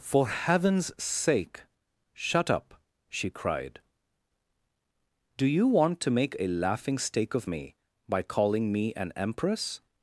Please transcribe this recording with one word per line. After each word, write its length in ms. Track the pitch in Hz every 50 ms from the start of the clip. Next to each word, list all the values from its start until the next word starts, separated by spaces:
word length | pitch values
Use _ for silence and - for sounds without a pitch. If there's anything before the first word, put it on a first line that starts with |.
"For 260 | - - - 139 135
heaven's 640 | 110 - - - - 170 180 175 196 190 190 - - - -
sake, 600 | - - - - - 165 147 104 82 - - - - _ _ _ _ _ _ _ _ _ _
shut 360 | - - - - 170 170 -
up!" 320 | 117 78 _ _ - _ _ _ _ _ _
she 220 | _ - - - 92
cried. 500 | - - - 90 80 69 64 67 _ - _ _ _ _ _ _ _ _ _ _ _ _ _ _ _ _ _ _ _ _ _ _ _ _ _ _ _ _ _ _ _
"Do 80 | - 135
you 220 | 135 147 175 226
want 340 | 262 247 175 151 165 175 -
to 100 | - 143
make 240 | 120 120 135 - -
a 100 | - 95
laughing 500 | 92 87 85 87 92 104 - - - 135
stake 360 | 127 - - - 117 110 - -
of 140 | 123 104
me 300 | 92 85 76 69 67 _ _ _ _ _ _ _
by 160 | - 104 95
calling 500 | 87 - - - 104 104 104 110 113 104
me 200 | 101 104 107 110 -
an 180 | - 95 85 -
empress?" 680 | - 95 107 113 - - 185 214 226 - - - - _ _ _ _